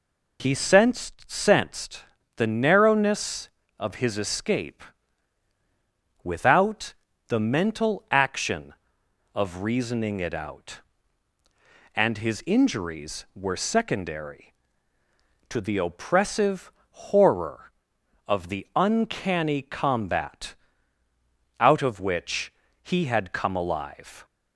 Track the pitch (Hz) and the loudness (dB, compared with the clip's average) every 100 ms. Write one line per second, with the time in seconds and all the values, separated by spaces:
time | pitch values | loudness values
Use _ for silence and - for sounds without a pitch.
0 | _ _ _ _ 131 135 - 190 233 - | _ _ _ _ -2 -2 6 8 8 0
1 | - - - - - 165 82 - - - | -10 -16 -14 -2 4 4 2 -10 -14 -16
2 | - _ _ - 110 110 139 196 220 214 | -20 _ _ -2 0 2 4 6 6 4
3 | 208 208 - - - _ _ _ 101 - | 0 -2 -6 -10 -14 _ _ _ -10 -2
4 | 123 104 101 - - 170 78 _ - _ | -2 -2 -4 -6 -4 -4 -4 _ -20 _
5 | _ _ _ _ _ _ _ _ _ _ | _ _ _ _ _ _ _ _ _ _
6 | _ _ 90 85 123 160 202 208 - - | _ _ -8 0 4 4 4 -2 -14 -16
7 | _ _ _ 113 110 143 208 214 220 190 | _ _ _ -2 0 0 0 0 -2 -2
8 | _ 139 135 - - 85 69 - _ _ | _ 0 2 -4 -6 -6 -8 -20 _ _
9 | _ _ _ - 98 90 104 123 117 120 | _ _ _ -4 -4 -4 -4 -2 -2 -4
10 | 107 101 85 82 76 64 - - _ _ | -4 -4 -6 -6 -10 -14 -18 -20 _ _
11 | _ _ _ _ _ _ _ - _ - | _ _ _ _ _ _ _ -20 _ -2
12 | 110 104 113 107 - 226 269 117 85 80 | -2 0 -4 -4 -2 2 2 0 -6 -8
13 | 76 - - 95 95 90 - 226 226 117 | -12 -14 -16 -8 -6 -4 0 0 0 -4
14 | 85 78 73 71 _ _ _ _ _ _ | -4 -8 -10 -14 _ _ _ _ _ _
15 | _ _ _ _ _ 117 101 98 87 - | _ _ _ _ _ -6 -2 -2 -2 -6
16 | - 180 202 - 202 190 - _ _ - | 2 2 2 0 -2 -2 -12 _ _ -20
17 | - 202 190 98 80 64 - _ _ _ | 2 6 6 6 -4 -10 -20 _ _ _
18 | _ _ - 101 87 98 - 151 196 226 | _ _ -2 -2 0 -8 -2 0 2 2
19 | 220 - 196 175 156 147 - - 143 120 | 0 -4 -2 -2 -2 -4 -6 -2 0 0
20 | 98 85 73 _ - - _ _ _ _ | 0 -2 -4 _ -16 -16 _ _ _ _
21 | _ _ _ _ _ _ 120 151 135 98 | _ _ _ _ _ _ 4 4 0 -4
22 | 95 87 - - - _ _ _ - 180 | -4 -4 -4 -10 -10 _ _ _ -4 -2
23 | 147 113 92 - 101 92 87 78 71 - | 0 -2 -2 -4 -4 -2 -2 -4 -6 -14
24 | - - - _ _ | -20 -20 -20 _ _